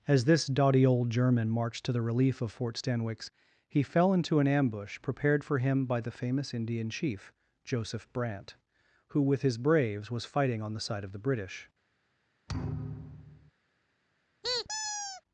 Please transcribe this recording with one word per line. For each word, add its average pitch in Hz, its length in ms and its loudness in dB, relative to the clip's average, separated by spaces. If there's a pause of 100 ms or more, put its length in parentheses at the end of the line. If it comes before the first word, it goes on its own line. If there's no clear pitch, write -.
As 135 180 4
this 156 220 4
doughty 131 380 6
old 123 240 4
German 120 400 2
marched 117 360 -2
to 135 60 0
the 120 100 0
relief 117 400 2
of 117 100 -4
Fort 117 260 -6
Stanwix 113 520 -4 (400)
he 143 140 2
fell 175 280 4
into 170 280 2
an 139 80 4
ambush 123 540 0
prepared 147 420 0
for 143 160 -2
him 135 260 2
by 123 160 -2
the 117 100 -8
famous 131 420 -4
Indian 113 360 -4
chief, 110 420 -6 (320)
Joseph 113 480 -6
Brant, 117 440 -6 (540)
who, 147 120 0
with 139 220 2
his 123 160 0
braves, 120 500 2
was 117 160 -6
fighting 127 360 -2
on 107 120 -6
the 107 60 -6
side 101 240 -6
of 98 80 -12
the 101 80 -12
British. 110 500 -6 (3750)